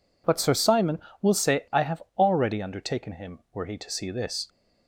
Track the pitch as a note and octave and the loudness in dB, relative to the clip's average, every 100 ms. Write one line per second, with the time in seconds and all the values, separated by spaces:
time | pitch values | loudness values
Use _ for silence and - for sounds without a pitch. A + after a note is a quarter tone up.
0 | _ _ - D#3+ - C3+ - A3+ F3 D#3+ | _ _ 0 2 2 2 4 4 2 -2
1 | - - G3 F#3+ - C#3 - C#3+ D3 E3 | -10 0 2 2 2 0 0 0 0 -4
2 | - - G3 F3 A#2 G#2 F#2+ F#2+ - B2+ | -8 2 4 4 2 0 -4 -8 -6 -6
3 | - E2+ F#2+ F2 _ G#2 F2 G#2+ - - | -6 -12 -14 -14 _ -8 -6 -8 -8 -8
4 | F#2+ A2 A2 - - _ _ _ | -6 -6 -6 -6 -10 _ _ _